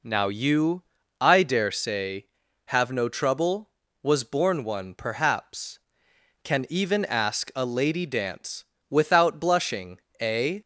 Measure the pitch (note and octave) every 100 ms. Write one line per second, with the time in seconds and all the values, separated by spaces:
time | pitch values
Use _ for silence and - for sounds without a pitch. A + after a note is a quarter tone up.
0 | A#2 G#2+ G2+ G#2 C#3 D3+ D#3+ F3+ _ _
1 | _ _ C#3 F#3+ F3+ B2 G#2 - - G2+
2 | F#2+ F#2+ _ _ _ _ - B2+ B2 B2+
3 | A#2+ - C#3 C3 E3+ G3+ G#3+ _ _ _
4 | C3+ D3 A#2+ C#3 F3+ E3+ A2 G2+ F#2+ F2+
5 | B2 A2 D3+ A#2 _ - - - _ _
6 | _ _ _ _ - C#3 C3 F3 F#3+ G#3
7 | G3 A#2 G#2+ - - C3 B2+ A#2+ D3 E3
8 | E3+ A#2+ G2 - - - _ _ _ C#3+
9 | D3+ F3 E3+ D3+ E3+ F3 - G#2+ F2+ F2+
10 | _ _ A2+ A2+ C#3 G3